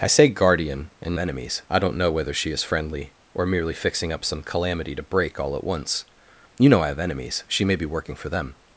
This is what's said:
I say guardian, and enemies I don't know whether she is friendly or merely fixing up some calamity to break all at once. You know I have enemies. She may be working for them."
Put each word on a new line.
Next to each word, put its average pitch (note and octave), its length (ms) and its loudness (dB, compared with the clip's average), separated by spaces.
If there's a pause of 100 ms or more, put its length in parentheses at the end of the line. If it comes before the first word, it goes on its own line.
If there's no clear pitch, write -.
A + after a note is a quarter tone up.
I - 40 0
say C#3+ 240 8
guardian, E2 640 2 (100)
and F2 180 -2
enemies C#2+ 520 -6
I F#2 80 2
don't F#2 180 0
know F2 160 2
whether D#2 220 -2
she - 160 -2
is D2 120 -4
friendly D#2 520 -4 (200)
or F2+ 120 0
merely F2 260 0
fixing E2+ 400 -2
up D#2 100 -6
some D#2+ 200 -4
calamity E2+ 520 -2
to D2 80 -8
break F2 380 -2
all C#2 160 -2
at - 80 -6
once. E2 400 -4 (540)
You C3 100 6
know G#2+ 140 8
I D2+ 60 2
have C#2+ 120 -4
enemies. C#2 480 -6
She - 160 0
may G2 120 2
be D#2+ 100 -4
working D#2 300 -6
for - 120 -12
them." C#2+ 300 -6 (180)